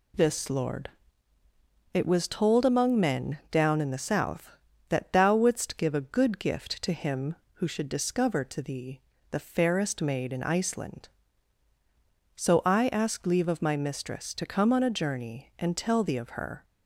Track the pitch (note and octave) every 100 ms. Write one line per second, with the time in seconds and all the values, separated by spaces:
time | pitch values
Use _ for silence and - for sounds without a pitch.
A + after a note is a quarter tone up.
0 | _ - D#3 - - C3+ B2 C3+ C3 _
1 | _ _ _ _ _ _ _ _ _ F#3
2 | D#3+ F3+ - - G#3+ A#3 C4 B3 B3 A#3+
3 | E3 B2+ B2+ D3+ _ D#3+ D#3 D#3 C#3+ C3
4 | - G3+ - D#2+ - - _ _ _ -
5 | - F#3 F#3+ A3 A#3 A#3 - - D#3+ D3
6 | C3+ - C4 G3 - - - - - E3+
7 | C#3+ C3 C#3 - _ _ E3+ - C#3 C#3+
8 | - - B3+ E3+ B2+ - C#3 C3 B2+ C3+
9 | _ _ _ D3 - - E3+ F#3 G#3 -
10 | D3 C3+ B2+ C3 C3 F3+ F3+ - G2+ -
11 | - _ _ _ _ _ _ _ _ _
12 | _ _ _ - - F3 F3+ G3 B3+ G#3+
13 | A3 - F3+ F3+ E3+ E3 D#3 D3 C#3+ C#3
14 | - G#2+ - - - - G#3+ B3+ B3+ G#3
15 | D3+ C3 A#2 A#2 - - E3+ F3 - A3+
16 | F3+ B2 A#2+ - - - _ _